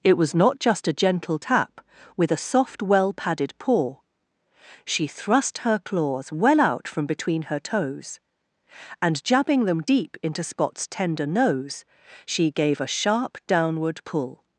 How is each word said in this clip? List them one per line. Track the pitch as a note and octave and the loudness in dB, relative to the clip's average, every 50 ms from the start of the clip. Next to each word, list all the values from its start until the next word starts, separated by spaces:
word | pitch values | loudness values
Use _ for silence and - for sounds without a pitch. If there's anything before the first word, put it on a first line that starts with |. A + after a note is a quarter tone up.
| _ | _
It | F#3+ F#3 | 4 4
was | E3+ E3 C#3+ - | 4 2 0 4
not | E3 F3+ A#3+ - - | 4 4 4 4 2
just | - A#3+ G3+ - - | 0 0 0 0 -2
a | F#3 D3 | -4 -2
gentle | - F#3+ F#3 F#3 F3+ - - D#3+ | 2 0 0 0 0 -2 -4 -6
tap | D3+ - - B3+ G#3+ C3 - _ - _ _ _ - - - _ | -6 -2 0 0 0 0 -2 _ -20 _ _ _ -20 -20 -12 _
with | - E3+ D3+ | 0 2 2
a | D#3+ | 0
soft, | - - - - B3+ C4 - - - | -4 -2 0 2 2 2 2 -4 -8
well | G#3 F#3 G3 F#3+ F#3+ G3 G3 | 0 2 2 4 2 0 -4
padded | - - F#3 E3 - C#3+ C#3 - | -4 -4 -4 -2 -2 -2 -4 -6
paw. | _ - - B3 F#3+ C#3 B2 C3+ _ _ _ _ _ _ _ _ _ _ _ _ _ - - - - _ | _ 0 0 2 2 2 -2 -6 _ _ _ _ _ _ _ _ _ _ _ _ _ -20 -20 -20 -18 _
She | - - - D#3+ | -6 -4 -4 -4
thrust | C#3 - - - G3+ A3 C#4 B3+ - _ - | -6 -6 -10 0 2 2 4 2 0 _ -4
her | - A#3+ G#3+ | -2 0 0
claws | G#3 _ - G3+ F3+ D#3 C#3+ C3+ C3 C3+ - | 0 _ -4 -2 -2 -2 -2 -2 -6 -8 -8
well | D#3 D#3 G3 C4 D#4 G#3 | -4 0 2 4 4 4
out | F#3 D#3+ B2 - - | 4 2 0 -2 -6
from | - - E3 D3 | -6 -4 -4 -2
between | C3+ - - - - E3 E3 D3+ | -2 -4 -4 -2 -2 -2 -2 -2
her | - D3+ D3 | -4 -6 -6
toes. | _ - - G#3 E3 C3 C#3 D3 C3+ - - - _ _ _ _ _ _ _ _ _ _ - - - - - _ | _ -4 -2 -2 -2 -2 -6 -10 -12 -16 -18 -20 _ _ _ _ _ _ _ _ _ _ -20 -20 -20 -20 -6 _
And | - E3+ D#3+ C#3 _ | 0 0 0 -2 _
jabbing | - B3+ C4 C#4 - D4 C4 A#3 | 2 2 2 4 4 2 4 4
them | F#3+ E3+ E3 D#3+ | 2 2 0 2
deep | - C4+ C4 D#3+ - - - | 2 2 2 2 -2 -10 -8
into | - D#3+ D3+ - | -8 -6 -4 -6
Spot's | E3 - - - D#3+ C#3 _ - - | -8 -8 -2 -2 -2 -2 _ -10 -12
tender | - - - F#3+ E3+ D#3+ D3+ D3+ | -10 -4 -4 -2 -2 0 -2 -2
nose, | C#3+ E3+ A3+ C4+ A3 C#3+ C3 C3+ C#3+ - - - _ _ _ _ - - - _ | 0 2 2 2 2 2 0 -4 -8 -12 -16 -16 _ _ _ _ -20 -20 -20 _
she | - - - E3+ D#3 | -6 -2 0 0 0
gave | - - D3+ D3 C#3+ - | 2 2 2 2 0 0
a | C3+ | -2
sharp | B2+ - - - G#3 G#3+ A#3 B3+ - - - _ | -6 -4 -2 0 0 0 0 -2 -6 -10 -16 _
downward | - F3+ E3+ E3 D#3+ D#3+ D#3+ D#3+ D#3+ E3 - _ | 0 0 2 2 0 -2 -2 -2 -4 -4 -6 _
pull. | - - D#3 C3 B2+ C3 _ _ _ _ | -6 -4 -4 -4 -4 -10 _ _ _ _